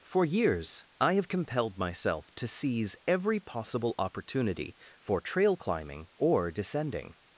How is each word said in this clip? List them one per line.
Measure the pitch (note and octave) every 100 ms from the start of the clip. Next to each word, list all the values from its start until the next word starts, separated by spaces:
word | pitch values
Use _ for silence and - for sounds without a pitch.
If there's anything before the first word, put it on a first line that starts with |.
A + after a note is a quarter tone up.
For | - F#3
years | E3 G3 A3 F2+ D#2+ - - _
I | C#3
have | G3 F#3+
compelled | F#3 D#3 B2 A2+ F#2+
myself | F2+ E2+ G#2 D#2+ - -
to | A#2+
seize | - C#3+ A#2 G#2 - -
every | F3+ G3 G#3+
possible | - A#2+ A2 B2 A#2 -
opportunity | F#2+ - - C3+ A2+ E2 - - - -
for | - F#2
trail | - F3+ G#3 F#3
climbing | - E2 D2+ C#2+ E2 -
or | D#3 C3 E2+
descending. | E2 G2+ D3 D#3 D2+ - - _